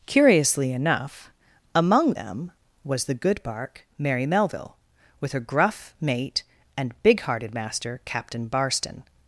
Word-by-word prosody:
Curiously 155 - +6
enough, 140 +1 -2 0.4
among 210 - +5
them 175 -5 -8 0.3
was 135 -5 -1
the 140 - -3
good 190 +11 -1
bark 115 +3 -10
Mary 135 -3 -1
Melville, 195 0 -1 0.4
with 140 -1 -5
her 135 - -2
gruff 150 - 0
mate 135 -3 -1 0.3
and 125 -3 -4
big 220 0 +7
hearted 115 -1 -5
master, 115 +2 -6
Captain 115 0 -6
Barston. 130 +1 -1
135 Hz, 130 wpm, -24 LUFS, 125-165 Hz, 0.4 s, big